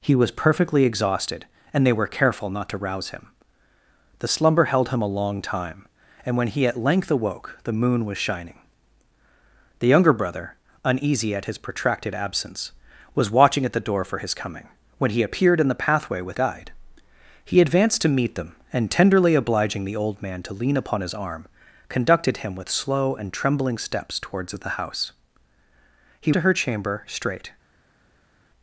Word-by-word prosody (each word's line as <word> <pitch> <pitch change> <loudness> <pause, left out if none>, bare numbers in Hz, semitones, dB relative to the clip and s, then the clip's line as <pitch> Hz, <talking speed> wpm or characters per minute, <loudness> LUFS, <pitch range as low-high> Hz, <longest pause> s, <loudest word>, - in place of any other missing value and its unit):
He 145 - +3
was 120 -2 +3
perfectly 155 -2 +3
exhausted, 100 -6 -1 0.3
and 140 -2 +4
they 125 - +6
were 110 -2 -1
careful 115 -3 +1
not 100 0 -6
to - - -5
rouse 95 -1 -5
him. - - -14 0.9
The - - -4
slumber 160 +1 +5
held 130 -2 +1
him 125 -3 -1
a 100 -1 -2
long 100 0 -3
time, 90 -4 -7 0.4
and 125 -1 -1
when 120 -1 +1
he 130 +5 0
at 120 0 0
length 160 +9 +1
awoke 115 -8 -3
the 115 - -4
moon 120 +1 +1
was 100 -2 -6
shining. 85 -4 -5 1.2
The 120 - 0
younger 155 +4 +8
brother, 105 -8 -6 0.3
uneasy 130 -5 0
at 100 - -6
his - - -7
protracted - - -3
absence, - - -4 0.4
was - - +1
watching 140 +3 +6
at 125 - -3
the 115 - 0
door 100 -4 -2
for 95 - -7
his - - -3
coming, - - -11 0.3
when - - +1
he 115 +2 +1
appeared 175 - +3
in 155 - +4
the 130 - +1
pathway 150 -11 0
with 90 0 -10
guide. - - -3 0.7
He 180 - +6
advanced 190 - +4
to 160 - +4
meet 130 -5 0
them, 85 -2 -9 0.2
and 115 -5 0
tenderly 180 -2 +6
obliging 105 -6 +1
the 100 +3 -6
old 105 -1 -4
man 95 -2 -7
to 100 - -9
lean 130 +8 -1
upon 115 -5 -2
his 90 - -5
arm, 90 -7 -8 0.4
conducted 130 +2 +3
him 100 -4 -7
with 95 0 -12
slow 135 -1 0
and 100 -4 -10
trembling 135 -2 0
steps - - -5
towards - - -8
the - - -8
house. - - -4 1.1
He 155 - +1
to - - +2
her 190 0 +5
chamber, 105 - -3
straight. - - -6
120 Hz, 175 wpm, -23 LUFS, 100-140 Hz, 1.2 s, younger